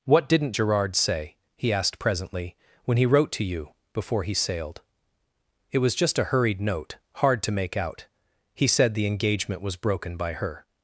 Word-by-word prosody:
"What 150 +5 +6
didn't 150 -6 +3
Gerard 105 -3 +1
say," 75 -5 +1 0.2
he - - 0
asked - - +1
presently, 90 -1 -3 0.3
"when 120 - +2
he 125 +1 +5
wrote 145 +4 +5
to 110 - -2
you 85 -5 -6 0.2
before - - -2
he - - -4
sailed?" 80 -3 -2 0.9
"It 135 - +2
was 125 -2 +3
just 170 -3 +2
a - - +3
hurried 115 -7 +1
note, 100 -7 -4 0.2
hard 130 -6 +3
to 105 - 0
make 95 -3 -3
out. - - -5 0.5
He 140 - +2
said 120 -2 +5
the 105 -1 0
engagement 105 -2 -1
was 95 -2 -5
broken 90 -3 -3
by 85 -1 -4
her." - - -7
105 Hz, 185 wpm, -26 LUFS, 90-125 Hz, 0.9 s, What